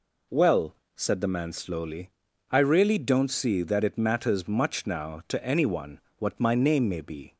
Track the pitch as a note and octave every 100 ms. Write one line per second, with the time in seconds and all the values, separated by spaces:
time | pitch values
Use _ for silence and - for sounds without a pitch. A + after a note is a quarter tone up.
0 | _ _ _ C3 F3 A2 D#2 _ _ -
1 | - G2+ G2 F2+ E2+ E2 - E2 E2 D#2+
2 | F#2 _ _ _ _ C3 C#3 E3 G#3 G#3+
3 | B2 C3 C3+ - B2 F#2+ E2 G2+ G#2 -
4 | A2 A#2 B2 G2 F2+ A2 C#3+ - - E2
5 | D#2 D#2+ - B2+ A#2+ D#3 C3 E2 C#2+ D2
6 | _ _ G#2 - A#2 A#2+ C#3 D3+ A2+ E2+
7 | D2 D2 C2+